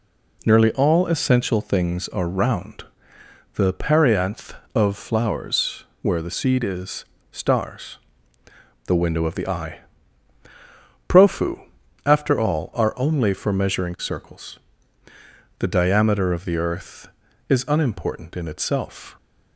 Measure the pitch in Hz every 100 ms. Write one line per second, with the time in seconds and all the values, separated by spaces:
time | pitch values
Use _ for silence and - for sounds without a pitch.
0 | _ _ _ _ - 110 113 - 143 170
1 | 170 165 - 123 - 110 - 95 87 87
2 | - 107 87 92 117 101 - - - _
3 | _ - - - _ - 95 - - 151
4 | 143 98 92 107 - - _ 117 101 98
5 | - 110 113 73 52 - - - - _
6 | 107 85 82 - 131 127 110 92 92 -
7 | - _ _ - - 127 - 104 - -
8 | _ _ _ _ - - _ _ - 90
9 | 87 82 82 87 95 85 80 - - _
10 | _ _ _ _ - - - - _ _
11 | _ 180 196 - 73 - - _ _ _
12 | - 147 - 120 110 80 85 - 110 -
13 | 139 156 107 95 107 98 98 - 90 87
14 | - 76 - - - - _ _ _ _
15 | - - - - _ _ 95 92 90 101
16 | 107 101 92 87 90 82 85 87 - -
17 | - _ _ _ _ 131 - 151 143 98
18 | 82 - 85 90 82 76 - 139 - -
19 | - - _ _ _